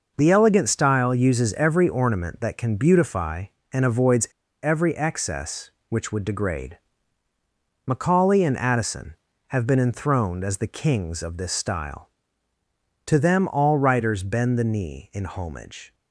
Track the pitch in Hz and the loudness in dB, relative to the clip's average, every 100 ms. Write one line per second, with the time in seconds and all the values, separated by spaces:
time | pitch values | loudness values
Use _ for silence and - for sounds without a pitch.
0 | _ - 151 196 226 202 131 - 143 135 | _ 2 4 6 6 4 0 0 2 4
1 | 123 127 127 120 117 - 156 165 180 117 | 2 4 4 4 0 0 0 4 2 2
2 | 123 98 85 - 110 - 117 101 147 180 | 0 0 -4 -4 -6 -4 -4 0 4 4
3 | - 95 80 80 101 _ _ 131 131 117 | 2 -2 -4 -6 -10 _ _ -2 0 2
4 | 127 123 - _ _ _ 151 160 170 - | 2 2 0 _ _ _ -4 0 0 0
5 | 156 - - 73 71 - - _ _ 113 | -4 -4 -6 -6 -8 -12 -16 _ _ -6
6 | - 107 98 101 101 76 65 - _ _ | -4 -4 -4 -4 -4 -4 -8 -16 _ _
7 | _ _ _ _ _ _ _ _ - 127 | _ _ _ _ _ _ _ _ -6 -4
8 | 165 180 190 202 170 127 127 120 104 67 | 2 2 4 4 2 0 0 0 -2 -8
9 | - - _ _ _ 135 117 131 123 113 | -14 -18 _ _ _ -4 2 2 2 -2
10 | 151 135 101 90 98 95 104 - 156 117 | 0 0 0 -2 -4 -4 -6 -4 -2 -2
11 | 82 82 85 85 90 - - 87 73 - | -2 -8 -8 -8 -6 -6 -4 -6 -6 -10
12 | - _ _ _ _ _ _ _ _ _ | -18 _ _ _ _ _ _ _ _ _
13 | - 156 160 190 190 139 147 151 135 127 | 0 2 4 2 2 2 2 4 2 2
14 | 113 104 95 117 123 120 117 107 85 69 | 0 -2 -2 -2 0 0 0 -2 -4 -10
15 | - 101 95 - 85 65 50 - - _ | -12 -10 -8 -8 -10 -10 -14 -18 -20 _
16 | _ | _